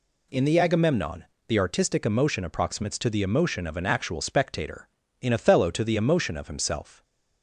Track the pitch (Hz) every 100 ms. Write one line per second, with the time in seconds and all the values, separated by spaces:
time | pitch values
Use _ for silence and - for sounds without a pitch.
0 | _ _ _ 131 143 165 175 170 165 123
1 | 76 82 - _ - 107 92 - 92 95
2 | 113 107 147 - 87 - 90 - 104 -
3 | 120 107 95 123 170 - 85 80 95 120
4 | - 80 - 143 131 - 76 - - _
5 | _ _ 127 117 - 180 87 - 110 104
6 | 117 175 - 76 71 73 - 78 - -
7 | _ _ _ _